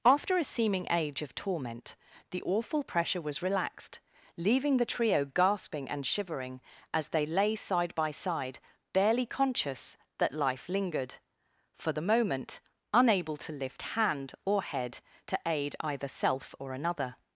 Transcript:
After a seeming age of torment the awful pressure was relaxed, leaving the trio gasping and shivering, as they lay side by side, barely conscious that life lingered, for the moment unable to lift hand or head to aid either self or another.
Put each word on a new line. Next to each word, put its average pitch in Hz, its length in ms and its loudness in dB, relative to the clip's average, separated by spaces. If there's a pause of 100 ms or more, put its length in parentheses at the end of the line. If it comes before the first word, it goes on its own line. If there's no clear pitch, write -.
After 285 360 6
a 320 40 2
seeming 208 460 0
age 156 320 0
of 147 140 -8
torment 127 600 -4 (360)
the 180 100 -4
awful 233 420 0
pressure 170 380 0
was 147 220 -4
relaxed, - 560 -4 (360)
leaving 254 420 2
the 240 80 4
trio 196 400 2
gasping 180 640 2
and 139 200 -4
shivering, 135 520 -4 (320)
as 160 180 0
they 151 180 2
lay 202 280 2
side 175 380 0
by 156 160 0
side, 147 480 -4 (360)
barely 226 340 4
conscious - 680 0 (220)
that - 160 2
life 135 340 0
lingered, 175 500 -2 (540)
for - 220 -4
the 156 160 -2
moment 208 520 0 (300)
unable 202 460 4
to - 160 -8
lift 131 400 -6
hand 147 400 0 (100)
or 202 200 2
head 123 380 -4 (260)
to - 180 -2
aid 147 360 -2
either 143 260 -2
self - 500 -2
or 135 160 -6
another. 139 440 -4 (180)